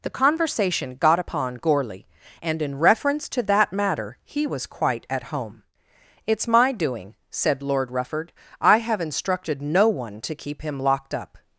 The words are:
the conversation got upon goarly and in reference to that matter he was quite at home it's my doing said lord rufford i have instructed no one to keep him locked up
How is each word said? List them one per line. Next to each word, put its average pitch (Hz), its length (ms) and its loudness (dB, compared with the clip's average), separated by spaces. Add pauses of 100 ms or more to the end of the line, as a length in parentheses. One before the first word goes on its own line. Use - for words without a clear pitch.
the - 60 -6
conversation 247 840 0
got 160 240 4
upon 135 400 -4
goarly 123 480 0 (380)
and 160 200 -2
in 139 160 -4
reference 233 520 2
to 254 140 -2
that 202 280 2
matter 160 520 -2
he 294 220 -4
was 156 220 -4
quite 127 420 -2
at 135 160 -4
home 113 380 -8 (640)
it's 220 200 0
my 240 260 4
doing 123 420 -4 (160)
said 139 320 0
lord 135 280 0
rufford 139 420 -4 (280)
i 202 180 6
have 220 220 -2
instructed 160 640 -2
no 180 260 4
one 117 340 -4
to 156 120 -6
keep 147 280 -10
him 147 160 -6
locked 135 360 0
up 110 240 -8 (200)